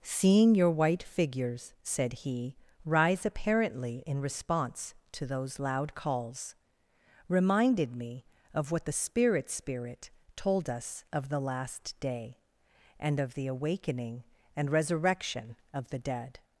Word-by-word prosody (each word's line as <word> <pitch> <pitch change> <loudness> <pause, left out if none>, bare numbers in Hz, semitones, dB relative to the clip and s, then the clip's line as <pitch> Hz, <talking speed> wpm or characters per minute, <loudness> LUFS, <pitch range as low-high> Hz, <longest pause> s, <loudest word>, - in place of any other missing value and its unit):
"Seeing 215 +3 +7
your 175 -3 +7
white 160 +1 +3
figures," 130 -7 -2
said 125 -2 -2
he, 125 0 -5 0.3
"rise 165 +4 +5
apparently 210 - 0
in 140 -2 -2
response 140 +4 -3 0.2
to 145 - -7
those 130 0 -5
loud 135 +2 -2
calls, 125 -3 -4 0.7
reminded 185 - +4
me 120 +1 -9 0.3
of 155 -1 -2
what 170 -1 -1
the 150 - -2
spirit 235 - +2
spirit 125 -3 -6 0.3
told 195 -6 0
us 120 -1 -6
of 140 -2 -3
the 145 0 0
last 130 -1 -5
day, 125 -3 -6 0.6
and 145 -1 0
of 135 -3 -2
the 140 - -4
awakening 130 -4 -3 0.3
and 145 -1 -1
resurrection 160 -7 +1 0.2
of 135 -4 -7
the 135 - -5
dead." 125 0 -6
140 Hz, 130 wpm, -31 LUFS, 125-170 Hz, 0.7 s, Seeing